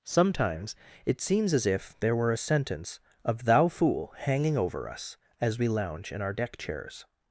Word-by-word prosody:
Sometimes 110 - +2 0.3
it - - 0
seems 200 -2 +2
as 125 -7 +3
if 95 -1 -1
there 115 +2 +2
were 115 0 +2
a 115 - +1
sentence 145 +4 -1 0.3
of 115 +1 -2
"Thou 140 +9 +8
fool" 170 -1 0
hanging 145 +3 +1
over 90 - -1
us - - -9 0.2
as 115 -2 +1
we 120 -1 +2
lounge 105 -8 -3
in 100 - -6
our 100 0 -3
deck 120 +2 -4
chairs. - - -8
120 Hz, 180 wpm, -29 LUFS, 110-155 Hz, 0.3 s, Thou